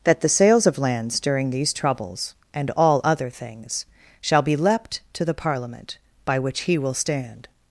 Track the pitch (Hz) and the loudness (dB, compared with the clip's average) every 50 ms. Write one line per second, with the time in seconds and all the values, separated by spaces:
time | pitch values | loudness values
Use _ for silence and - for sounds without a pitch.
0 | _ 170 160 - - 151 - - 196 208 226 233 214 190 143 - 139 131 123 117 | _ 2 2 2 2 0 4 6 6 6 6 6 4 2 2 2 -2 -2 0 -2
1 | 113 117 - - - 147 139 135 135 131 127 131 147 - - - - 143 127 - | -4 -4 -6 -4 -2 -2 -2 0 -2 -2 -2 -2 -2 -4 -4 -2 -2 -2 -2 -2
2 | 104 90 90 - - - - _ _ _ - 147 135 - - 156 165 160 147 135 | -6 -10 -8 -10 -10 -10 -12 _ _ _ -8 -6 -6 -4 2 4 4 4 4 4
3 | 123 151 160 - 131 123 - - 123 117 113 113 110 - - - - _ _ _ | 2 2 0 0 -2 -8 -8 -12 -14 -14 -14 -16 -12 -10 -10 -10 -10 _ _ _
4 | _ _ _ _ - - 160 147 139 156 151 143 165 196 220 226 226 - - - | _ _ _ _ -2 2 2 4 4 4 0 2 2 2 2 0 -2 -8 -12 -12
5 | _ _ - - 175 165 156 - - 160 143 127 123 120 120 117 - - - _ | _ _ -8 -4 -4 -4 -4 -2 -4 -4 -4 -2 -6 -10 -12 -14 -14 -16 -16 _
6 | _ _ _ _ _ - 135 135 131 135 127 - - - 175 156 135 135 127 - | _ _ _ _ _ -2 -2 0 -2 -2 -4 -4 -2 0 0 0 0 -2 -4 -2
7 | - - 151 139 127 117 110 113 123 _ _ _ _ _ | -2 -2 -2 -4 -4 -10 -14 -20 -20 _ _ _ _ _